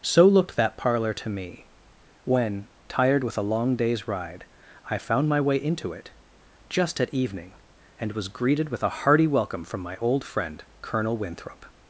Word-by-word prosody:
So 170 +2 +8
looked 195 -2 +6
that 115 -2 +1
parlor 115 -3 +1
to 110 - -7
me, 95 -4 -9 0.6
when, 115 -4 0 0.2
tired 130 +1 +3
with 115 - -4
a 105 - 0
long 115 +5 +1
day's 115 -3 -1
ride, 90 -4 -6 0.4
I - - -1
found 150 +2 0
my 145 -1 +3
way 140 -1 +2
into 155 +4 -3
it, - - -15 0.6
just 175 -6 0
at 125 - 0
evening, 95 -9 -4 0.4
and 110 -2 -5
was 105 -3 -5
greeted 140 +9 0
with - - -5
a - - -2
hearty 155 +2 +8
welcome 135 - 0
from 95 +2 -8
my 90 +1 -8
old 125 +4 0
friend, 80 -3 -5 0.2
Colonel 110 +1 -1
Winthrop. 100 -6 -9
115 Hz, 175 wpm, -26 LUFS, 100-140 Hz, 0.6 s, So